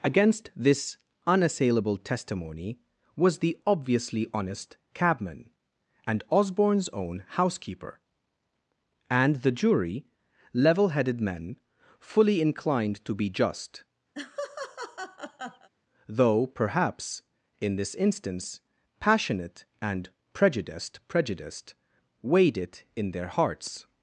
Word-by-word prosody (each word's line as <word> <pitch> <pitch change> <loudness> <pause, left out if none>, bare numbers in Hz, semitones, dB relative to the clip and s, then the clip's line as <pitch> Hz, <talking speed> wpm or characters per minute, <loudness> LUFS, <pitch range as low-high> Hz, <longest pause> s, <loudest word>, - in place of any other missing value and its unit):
Against 215 +2 +4
this 140 +3 +2 0.3
unassailable 125 - +3
testimony 95 -1 -7 0.4
was 175 +1 +4
the 165 0 -1
obviously 120 - +1
honest 100 -2 -6 0.2
cabman, 155 - -1 0.6
and 110 -2 -1
Osborne's 200 0 +3
own 90 -2 -7
housekeeper: 180 - -3 1.1
and 130 +2 +3
the 135 - +4
jury, 125 - +1 0.5
level 165 +10 +6
headed 130 - -1
men, 90 -5 -5 0.4
fully 210 -5 +3
inclined 120 -9 0
to 115 - -3
be 105 -1 -2
just, 95 - -3 2.3
though 115 +1 +4
perhaps, 115 -5 -2 0.4
in 100 -2 -1
this 100 +1 -4
instance, 190 - -2 0.4
passionate 210 - +1 0.2
and 95 -4 -4 0.2
prejudiced - - 0
prejudiced, - - -3 0.5
weighed 180 - +5
it 90 0 -7
in 100 -5 -3
their 90 -1 -6
hearts. 90 - -2
120 Hz, 95 wpm, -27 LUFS, -, 2.3 s, level